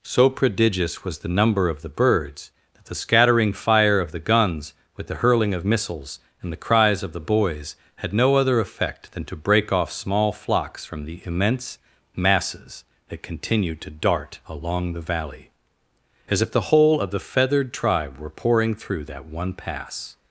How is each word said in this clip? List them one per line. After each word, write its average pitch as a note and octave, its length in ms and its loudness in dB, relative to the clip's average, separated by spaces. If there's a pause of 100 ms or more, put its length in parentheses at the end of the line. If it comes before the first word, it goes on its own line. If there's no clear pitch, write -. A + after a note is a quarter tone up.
So B2+ 260 4
prodigious G#2+ 720 0
was F2 160 -6
the F2 160 -4
number G2 340 4
of D2+ 140 -4
the D#2 120 -10
birds F2 540 0 (240)
that - 120 -20
the - 100 -10
scattering A#2 580 4
fire G#2+ 460 4
of D#2+ 120 -2
the E2 80 -8
guns, F2+ 540 0 (220)
with G2+ 120 -8
the F2 80 -6
hurling A2+ 380 2
of F2 120 -4
missiles F2 560 -4 (200)
and F2 120 -6
the E2 100 -10
cries G#2+ 400 2
of E2+ 100 -8
the E2+ 80 -8
boys, E2 540 -2 (220)
had - 160 -6
no C3 240 4
other C3 240 2
effect - 520 -6
than E2 120 -6
to - 120 -8
break G#2 360 2
off F2+ 180 0
small G#2 400 0
flocks F#2+ 540 -4
from D2+ 220 -10
the E2 200 -12
immense G2 540 -2 (360)
masses F2+ 680 0 (240)
that E2+ 140 -10
continued F2 580 -2
to D#2 100 -12
dart E2+ 540 -2
along E2+ 480 -4
the E2+ 80 -6
valley, D#2+ 500 -6 (760)
as G2+ 140 2
if - 80 -2
the A2+ 180 0
whole D#3 320 6
of G2 80 -2
the F#2+ 100 -4
feathered C3 540 0
tribe D#2 460 -2
were D2+ 100 -8
pouring A2+ 460 0
through E2 300 -6
that C#2 200 -12
one E2+ 300 -4
pass. - 640 -10 (140)